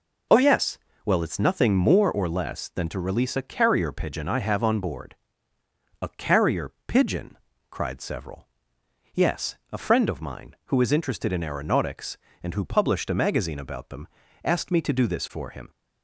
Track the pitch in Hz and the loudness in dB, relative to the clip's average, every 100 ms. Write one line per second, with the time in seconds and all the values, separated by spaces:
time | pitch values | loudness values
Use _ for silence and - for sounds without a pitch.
0 | _ _ _ 240 277 - - - _ _ | _ _ _ 6 6 4 0 -8 _ _
1 | - 90 82 - 120 - 117 95 90 190 | 0 0 0 0 0 2 2 4 6 4
2 | 196 101 87 87 71 55 - - 82 98 | 4 0 -2 -2 -4 -6 -8 -6 -4 -2
3 | 90 101 123 135 - - 233 143 80 - | -2 -2 0 -4 -6 0 2 2 0 -2
4 | 78 76 76 123 104 104 110 110 90 67 | -6 -4 -2 -2 0 2 2 0 -2 -6
5 | 50 - _ _ _ _ _ _ _ _ | -12 -18 _ _ _ _ _ _ _ _
6 | 90 - - 190 196 92 71 _ - 240 | -10 -8 2 4 4 0 -4 _ 0 2
7 | 269 85 52 - _ _ _ - 65 67 | 2 -2 -8 -20 _ _ _ -6 -6 -6
8 | - 64 67 50 _ _ _ _ _ _ | -8 -8 -8 -16 _ _ _ _ _ _
9 | _ - 165 - - - _ - - 247 | _ 0 0 0 -8 -10 _ -10 2 2
10 | 202 76 78 53 58 - _ 131 120 151 | 2 -2 -6 -8 -14 -20 _ 2 4 2
11 | - - 110 87 80 71 76 131 80 69 | 0 -2 -2 0 -2 -4 0 0 0 -6
12 | - - _ _ 87 92 92 - 101 92 | -12 -14 _ _ -6 -4 0 0 2 0
13 | - 92 165 156 85 71 67 65 - 67 | 0 0 0 0 -2 -6 -8 -10 -10 -12
14 | - _ _ _ - 170 - 175 160 127 | -12 _ _ _ -4 -4 0 0 0 0
15 | 117 78 - 82 65 - 58 _ _ _ | 0 0 -6 -8 -8 -10 -16 _ _ _